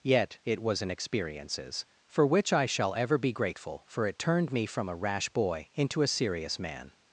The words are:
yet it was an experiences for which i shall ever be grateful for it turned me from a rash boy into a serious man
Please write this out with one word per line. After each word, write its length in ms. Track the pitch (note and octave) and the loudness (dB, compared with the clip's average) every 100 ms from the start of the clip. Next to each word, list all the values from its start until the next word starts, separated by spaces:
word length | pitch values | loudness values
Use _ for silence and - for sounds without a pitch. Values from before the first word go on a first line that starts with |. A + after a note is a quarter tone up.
yet 380 | C3+ B2+ G2 - | 6 4 4 -4
it 140 | - G#2 | -4 0
was 220 | A2+ G2+ | 0 0
an 100 | F#2+ | -2
experiences 920 | F2+ - A#2 E2 D2+ D2 - C2 - - _ _ | -4 -2 -2 -2 -8 -8 -8 -8 -10 -10 _ _
for 160 | - C#3+ | 2 4
which 240 | F3+ - | 4 4
i 140 | E3 | 2
shall 280 | C3 - G2+ | 2 2 0
ever 220 | F#2+ A#2+ D3 | 0 2 2
be 140 | C3 | 2
grateful 540 | A2+ G2 - - D2+ | 0 -2 -2 -10 -12
for 220 | _ - G#2 | _ -2 -2
it 100 | - | 0
turned 340 | E3 E3+ D#3 | 0 2 2
me 140 | B2+ | 0
from 240 | A2 - G2 | -2 -2 -4
a 60 | |
rash 340 | F2 G2+ G2+ - | -2 -2 -2 -2
boy 400 | - G2 D#2+ D2+ | 0 0 -2 -6
into 260 | - C#3 D#3+ | -2 -2 2
a 60 | C#3+ | 0
serious 520 | - A2+ E2+ D#2+ - | 0 0 -2 -4 -6
man 340 | E2+ C2+ C2+ _ _ | -8 -8 -14 _ _